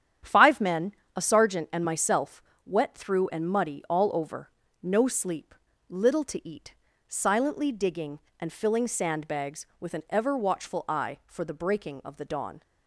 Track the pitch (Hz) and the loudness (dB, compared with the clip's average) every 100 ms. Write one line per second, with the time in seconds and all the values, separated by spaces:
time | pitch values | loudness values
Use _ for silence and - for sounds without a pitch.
0 | _ _ - 202 269 269 190 165 185 - | _ _ 2 8 8 8 0 0 -2 -8
1 | _ - - 220 220 185 156 170 170 160 | _ -6 4 6 6 2 -4 -2 -2 0
2 | - 175 139 - _ _ - 190 - - | 2 2 0 -12 _ _ -2 0 0 -4
3 | - 190 190 165 165 202 160 143 - 170 | -2 0 0 -2 -2 0 -2 -6 -2 0
4 | 208 170 156 131 143 _ _ _ 175 202 | 2 0 -4 -10 -14 _ _ _ 0 2
5 | 247 - 180 160 - - _ _ _ 180 | 2 0 -4 -6 -10 -20 _ _ _ 2
6 | 233 302 294 175 170 151 - _ _ _ | 2 2 -4 -8 -10 -16 -20 _ _ _
7 | _ - 202 208 285 - 294 214 190 165 | _ -2 0 2 0 -2 -4 0 -2 -2
8 | 151 147 _ _ 165 - 220 226 240 - | -10 -10 _ _ -10 -4 -2 0 -2 -2
9 | 175 156 151 147 143 151 - _ 175 160 | -2 -2 -4 -6 -6 -10 -18 _ -8 -8
10 | - 202 240 277 196 175 - 175 - 151 | -2 -2 0 0 0 -2 -4 -6 -2 -2
11 | 120 - _ - 165 151 175 208 165 139 | -4 -8 _ -8 -8 -4 -2 -2 -4 -12
12 | 147 147 143 147 104 156 _ _ | -14 -12 -8 -6 -6 -10 _ _